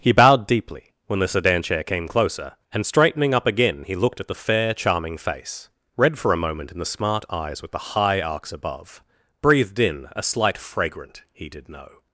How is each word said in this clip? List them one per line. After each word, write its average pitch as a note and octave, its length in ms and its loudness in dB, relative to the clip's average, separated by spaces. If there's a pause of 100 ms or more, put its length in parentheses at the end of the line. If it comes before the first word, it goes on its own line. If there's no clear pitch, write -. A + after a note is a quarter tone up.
He B2 100 4
bowed B2 360 8
deeply, - 460 -4 (120)
when G2+ 140 -4
the F#2 80 2
sedan F2+ 340 2
chair E2 220 -4
came E2+ 240 -4
closer, D#2+ 460 -2 (200)
and G#2+ 140 -2
straightening D3 480 2
up A#2+ 120 0
again, G2+ 400 0
he F#2+ 100 -6
looked G2 260 0
at - 60 -10
the F#2 60 -6
fair, A2 380 -2
charming E2 460 -2
face, - 500 -10 (300)
read C#3+ 200 2
for G#2 140 0
a E2+ 60 2
moment D#2 340 -4
in E2+ 80 -12
the E2+ 60 -6
smart G#2+ 440 -4
eyes D#2 320 -6
with - 100 -14
the D#2 60 -8
high G2 440 0
arcs D#2 320 -8
above, C#2 500 -12 (380)
breathed B2 360 2
in D#2 360 0
a G#2 80 -8
slight G#2+ 340 0
fragrant, - 680 -6 (100)
he D#2 160 -14
did C#2+ 180 -16
know. C#2 220 -18 (240)